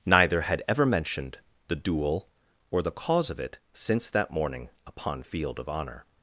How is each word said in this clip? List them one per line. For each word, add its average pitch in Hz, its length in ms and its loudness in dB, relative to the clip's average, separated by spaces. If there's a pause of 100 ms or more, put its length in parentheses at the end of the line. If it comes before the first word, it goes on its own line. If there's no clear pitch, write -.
Neither 87 360 6
had 82 260 -2
ever 139 180 4
mentioned 80 520 -2 (300)
the 85 80 -2
duel 76 520 0 (440)
or 90 100 2
the 82 100 -2
cause 165 380 0
of 80 100 -8
it 65 200 -8 (140)
since - 360 -2
that - 220 0
morning 69 380 -4 (180)
upon 69 360 -8
field 71 380 -6
of 65 100 -8
honor. 71 360 -8 (180)